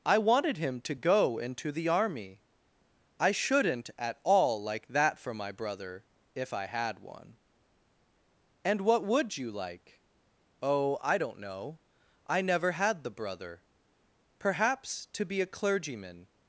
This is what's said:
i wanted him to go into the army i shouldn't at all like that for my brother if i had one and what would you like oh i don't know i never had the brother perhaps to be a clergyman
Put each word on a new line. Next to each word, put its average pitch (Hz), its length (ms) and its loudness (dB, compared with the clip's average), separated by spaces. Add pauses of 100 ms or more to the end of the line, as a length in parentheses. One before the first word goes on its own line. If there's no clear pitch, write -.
i 180 120 6
wanted 233 400 4
him 131 240 -2
to 147 140 -4
go 156 440 4
into 123 320 -4
the 160 200 -4
army 151 520 -2 (760)
i 185 140 4
shouldn't 208 680 2
at 117 260 -4
all 151 380 4
like 107 260 -6
that 147 300 2
for 123 160 -6
my 104 180 -6
brother 98 540 -8 (280)
if 131 200 -6
i 98 100 -4
had 107 360 -4
one 95 380 -18 (1300)
and 202 160 2
what 214 240 4
would 233 320 0
you 123 160 -6
like 92 500 -10 (600)
oh 139 400 2
i 160 160 2
don't 131 200 -4
know 101 440 -10 (440)
i 175 140 2
never 180 320 2
had 180 320 -2
the 127 60 -4
brother 92 560 -8 (720)
perhaps 208 760 -2
to 208 140 -4
be 190 160 -2
a 180 40 0
clergyman 120 840 -4 (200)